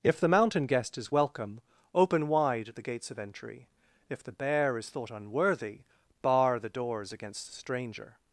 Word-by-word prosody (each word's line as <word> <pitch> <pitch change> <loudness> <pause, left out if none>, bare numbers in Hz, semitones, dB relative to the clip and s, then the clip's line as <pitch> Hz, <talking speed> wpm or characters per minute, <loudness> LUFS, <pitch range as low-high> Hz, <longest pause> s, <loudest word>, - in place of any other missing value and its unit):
If 160 0 +4
the 170 - +4
mountain 190 -3 +5
guest 130 -4 0
is 125 +1 -9
welcome, 120 -7 0 0.3
Open 170 -4 +4
wide 130 -8 +2
the - - -12
gates 120 -2 -7
of - - -12
entry; 100 -2 -12 0.4
If - - -9
the - - -12
bear 140 -3 +1
is 110 - -10
thought 120 - -8
unworthy, 105 - -1 0.4
Bar 130 -2 +4
the 115 - -8
doors 115 -6 -5
against 105 -2 -10
the - - -17
stranger." 125 -4 -8
125 Hz, 175 wpm, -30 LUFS, 110-150 Hz, 0.4 s, mountain